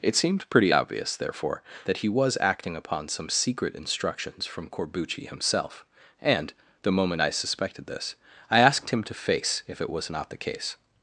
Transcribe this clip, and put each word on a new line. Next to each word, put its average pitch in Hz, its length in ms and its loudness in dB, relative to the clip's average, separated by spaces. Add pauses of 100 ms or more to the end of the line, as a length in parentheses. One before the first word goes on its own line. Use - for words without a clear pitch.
It - 140 2
seemed 185 340 2
pretty 98 240 8
obvious, 62 460 2
therefore, - 440 -4 (240)
that 95 140 0
he 107 100 0
was 127 320 2
acting 95 360 0
upon 76 320 -6
some 78 200 -8
secret - 460 0
instructions - 680 -4
from - 240 -10
Corbucci 82 580 -6
himself, - 580 -2 (360)
and, 92 320 0 (300)
the 98 100 4
moment 92 280 2
I 76 100 2
suspected - 560 -4
this, - 280 -8 (340)
I 113 120 6
asked 135 300 6
him 113 120 2
to - 100 -8
face - 540 -2
if - 140 -10
it - 80 -2
was 80 200 -6
not 78 200 -4
the - 80 -12
case. - 400 -8 (260)